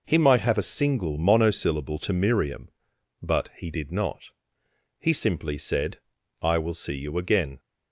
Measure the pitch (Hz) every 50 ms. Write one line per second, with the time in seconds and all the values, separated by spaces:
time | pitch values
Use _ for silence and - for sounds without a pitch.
0 | _ - 156 165 156 139 127 113 92 117 110 107 92 - - - 147 143 139 117
1 | 90 80 73 73 82 95 107 117 113 110 101 - - 87 76 76 71 76 76 78
2 | - - 95 90 95 107 120 104 80 71 64 - - - _ _ _ _ _ _
3 | _ _ _ _ - 82 82 73 - - _ - 95 82 76 80 73 69 82 101
4 | 104 80 - - - - _ _ _ _ _ _ _ _ _ _ _ _ _ _
5 | - 165 160 - - 107 90 78 - 76 73 71 - - - 71 73 78 - _
6 | _ _ _ _ _ _ _ _ - 82 85 82 80 85 85 - - - 73 69
7 | 69 73 76 90 90 95 107 98 80 69 67 - _ _ _ _ _ _